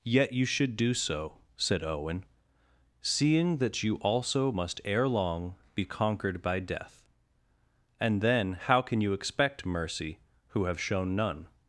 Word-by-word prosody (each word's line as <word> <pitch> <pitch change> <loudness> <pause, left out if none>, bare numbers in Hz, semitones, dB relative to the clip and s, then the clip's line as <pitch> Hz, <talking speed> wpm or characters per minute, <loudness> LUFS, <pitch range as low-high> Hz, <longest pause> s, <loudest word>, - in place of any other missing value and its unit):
"Yet 130 +3 +4
you 130 +1 +2
should 130 -1 +1
do 120 +3 +2
so," 80 -9 -2 0.2
said - - +1
Owen, 80 +4 -4 0.8
"seeing 160 +3 +4
that 125 -7 0
you 110 0 +1
also 125 +6 +1
must 90 -7 -3
ere 120 +7 +2
long 90 -4 -2 0.2
be 100 - 0
conquered 100 -3 -2
by 90 +1 0
death, 90 - -8 0.9
and 105 -3 +2
then 115 -5 +3
how 125 +8 +4
can 120 -4 -1
you 100 -1 +1
expect 140 +5 0
mercy 80 -2 -4 0.3
who 100 - 0
have 90 -2 -2
shown 95 -2 -1
none?" 110 -1 -2
105 Hz, 150 wpm, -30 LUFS, 90-125 Hz, 0.9 s, Yet